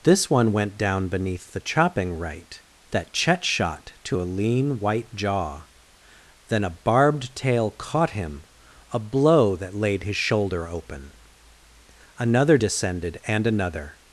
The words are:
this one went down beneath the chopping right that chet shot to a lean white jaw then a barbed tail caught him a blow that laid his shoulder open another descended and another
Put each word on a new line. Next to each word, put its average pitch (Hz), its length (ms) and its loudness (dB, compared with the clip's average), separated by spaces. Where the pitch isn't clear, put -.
this - 260 4
one 120 220 4
went 104 260 0
down 95 320 0
beneath 92 420 -4
the - 80 -8
chopping 101 540 0
right 80 460 -10
that 92 240 -4
chet 180 320 0
shot - 480 -2
to 95 160 -2
a 87 60 -2
lean 117 520 0
white 107 340 -2
jaw 98 540 -4
then 107 160 0
a 87 120 -4
barbed 131 600 2
tail 117 340 0
caught 156 400 -2
him 76 340 -8
a 123 60 -4
blow 123 580 4
that 92 200 -10
laid 101 280 0
his 101 140 -4
shoulder 92 500 0
open 76 440 -10
another 127 400 4
descended 90 720 0
and 107 180 0
another 87 520 -2